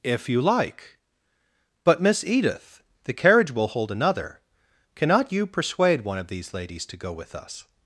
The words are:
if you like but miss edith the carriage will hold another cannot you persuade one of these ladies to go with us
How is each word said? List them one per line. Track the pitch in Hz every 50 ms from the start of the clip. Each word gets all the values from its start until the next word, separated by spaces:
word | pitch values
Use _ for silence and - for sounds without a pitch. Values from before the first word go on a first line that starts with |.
| -
if | 127 120 117 -
you | - 123 123
like | 135 190 233 247 135 80 - - - - _ _ _ _ _ _ _ _ _ _ _ _ _ _ _ _ _ _ _
but | 175 160 -
miss | 180 202 214 - -
edith | - 226 262 208 120 - - - - - _ _ _ _ _ _
the | - 123
carriage | - - 180 214 233 214 147
will | 123 113 107
hold | 104 - 123 110 107
another | 101 104 139 185 190 - 78 - - _ _ _ _ _ _ _ _ _ _ _ _
cannot | - 160 151 180 233 262 -
you | 185 196 208
persuade | 190 - 175 156 - - - 180 180 170 131
one | 101 101 98
of | 95 90
these | - 98 90 87 - -
ladies | 92 90 87 87 85 -
to | - -
go | 87 - 92 85
with | 80 82 - -
us | - - - - - - _ _ _ _